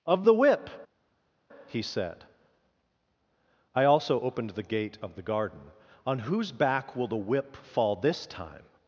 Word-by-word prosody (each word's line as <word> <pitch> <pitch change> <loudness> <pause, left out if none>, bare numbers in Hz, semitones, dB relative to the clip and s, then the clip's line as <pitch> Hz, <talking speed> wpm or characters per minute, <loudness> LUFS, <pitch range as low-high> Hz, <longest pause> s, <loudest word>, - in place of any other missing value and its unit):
"Of 185 +4 +2
the 225 0 +10
whip!" 275 +5 +5 1.0
he - - -5
said. - - -5 1.5
"I 130 - +4
also 145 +1 +5
opened 125 -3 -4
the 105 +2 -7
gate 110 -1 -4
of 100 -5 -10
the 95 - -13
Garden. 110 -2 -4 0.3
On 130 0 -1
whose 190 - -2
back 135 0 0
will 125 -1 -3
the 115 - -3
whip 135 +6 -2
fall 120 -7 0
this - - 0
time?" - - -14
130 Hz, 150 wpm, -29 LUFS, 110-145 Hz, 1.5 s, the